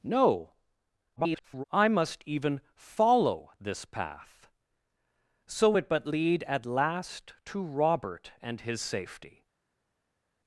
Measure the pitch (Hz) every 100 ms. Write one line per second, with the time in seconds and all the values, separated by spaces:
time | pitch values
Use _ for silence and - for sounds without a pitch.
0 | 113 247 240 95 80 _ _ _ _ _
1 | _ - 170 160 - 131 139 196 214 202
2 | 160 - - 147 147 139 _ _ - -
3 | 220 247 147 85 76 _ 101 92 - 113
4 | 82 73 - _ - _ _ _ _ _
5 | _ _ _ _ - - 220 208 - 156
6 | 143 156 165 170 - 139 120 127 151 175
7 | 180 - - - - 202 175 139 151 165
8 | 98 87 - - 120 113 113 117 - 107
9 | 90 - - _ _ _ _ _ _ _
10 | _ _ _ _